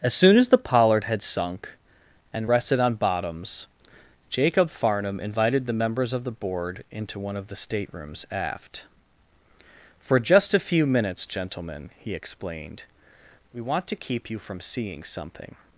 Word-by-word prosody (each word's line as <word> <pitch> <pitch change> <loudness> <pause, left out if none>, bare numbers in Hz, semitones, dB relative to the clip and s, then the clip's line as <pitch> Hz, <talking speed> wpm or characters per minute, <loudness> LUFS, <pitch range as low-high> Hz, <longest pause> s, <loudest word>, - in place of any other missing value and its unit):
As 125 - +5
soon 190 +2 +10
as 245 +1 +7
the 255 - +9
"Pollard" 115 - +4
had 110 -1 -2
sunk, 90 -1 -2 0.6
and 110 +1 -5
rested 120 +2 +3
on 125 -1 +3
bottoms, 90 -4 -2 0.6
Jacob 165 +5 +2
Farnum 100 - -1
invited 115 +5 0
the 120 - -2
members 115 +3 -1
of 125 -1 -3
the 125 - -5
board 95 -5 -6
into 105 -1 -8
one 100 0 -6
of 100 0 -9
the 100 - -11
staterooms 95 -9 -6
aft. - - -6 1.2
"For 130 -1 +3
just 200 - +6
a - - +7
few 165 -5 +1
minutes, 115 -8 0
gentlemen," 85 -6 -7
he - - -8
explained, 80 -2 -9 0.7
"we 120 - -10
want 145 +9 -3
to 210 - -2
keep 120 - -6
you 110 - -6
from 95 -2 -12
seeing 105 0 -3
something." - - -7
110 Hz, 155 wpm, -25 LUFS, 100-130 Hz, 1.2 s, soon